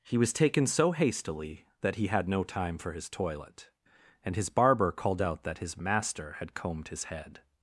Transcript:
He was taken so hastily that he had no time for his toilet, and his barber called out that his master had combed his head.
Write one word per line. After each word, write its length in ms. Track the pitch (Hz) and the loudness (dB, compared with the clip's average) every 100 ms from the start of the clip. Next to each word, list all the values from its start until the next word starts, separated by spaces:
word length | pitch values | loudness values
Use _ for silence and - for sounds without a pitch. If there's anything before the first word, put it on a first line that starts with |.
He 140 | - 120 | 0 2
was 160 | 117 | 4
taken 340 | - 156 - 135 | 4 4 4 2
so 240 | - 165 | 4 2
hastily 760 | 156 147 - - 78 78 76 _ _ | 4 2 2 -6 -6 -8 -12 _ _
that 140 | 98 | -2
he 120 | 95 101 | 0 0
had 200 | 104 90 | 2 2
no 160 | 98 | 0
time 340 | 90 98 90 85 | 0 -2 -4 -4
for 160 | 87 | -8
his 160 | 82 - | -8 -10
toilet, 600 | - 90 73 - - - _ _ _ _ _ | -4 -4 -4 -10 -18 -20 _ _ _ _ _
and 120 | 92 | -6
his 140 | 90 90 | -4 0
barber 420 | - 127 123 90 | 6 6 6 4
called 300 | - 104 92 | 2 -2 0
out 220 | 92 78 | 0 -2
that 160 | - 82 | -6 -6
his 180 | 87 - | -8 -6
master 560 | 90 107 - - 76 | 0 0 0 -6 -10
had 200 | - 78 | -10 -10
combed 360 | - 90 80 76 | -6 -6 -6 -8
his 180 | - | -10
head. 360 | - 80 71 71 _ _ | -8 -10 -10 -18 _ _